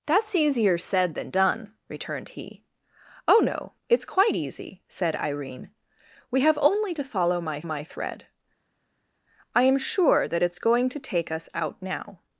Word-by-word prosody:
'That's 410 +6 +2
easier 250 - +3
said 180 -1 +2
than - - -6
done,' 195 +3 +1 0.2
returned - - -6
he. - - -12 0.6
'Oh, - - +8
no, - - -2
it's 475 - +3
quite 390 +2 +3
easy,' 160 +6 -6
said 170 -4 0
Irene. 145 -4 -5 0.6
'We 265 +1 +2
have 310 +1 +4
only 370 +6 +2
to 285 - -2
follow 180 -9 0
my 155 -3 -5
my 155 -3 -5
thread. 155 - -8 1.3
I 245 - +5
am 265 +1 +5
sure 325 +5 +3
that 170 +1 -2
it's 175 0 +1
going 240 +2 +3
to 295 - -7
take 170 -9 -2
us 160 +1 -3
out 165 +2 -4
now.' 190 0 -7
195 Hz, 160 wpm, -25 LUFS, -, 1.3 s, Oh